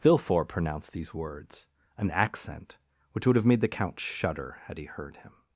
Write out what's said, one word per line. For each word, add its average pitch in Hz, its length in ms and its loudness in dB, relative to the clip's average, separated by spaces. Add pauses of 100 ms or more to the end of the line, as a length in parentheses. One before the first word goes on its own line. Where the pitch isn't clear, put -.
Villefort 101 460 4
pronounced 80 460 -4
these 82 200 -10
words 76 540 -10 (300)
an 101 120 0
accent 85 680 -2 (340)
which 113 160 0
would 127 80 6
have 110 100 4
made 120 160 6
the 110 60 2
count - 320 -4
shudder - 680 -6
had 82 120 -12
he 76 80 -10
heard 71 320 -12
him. - 160 -20 (220)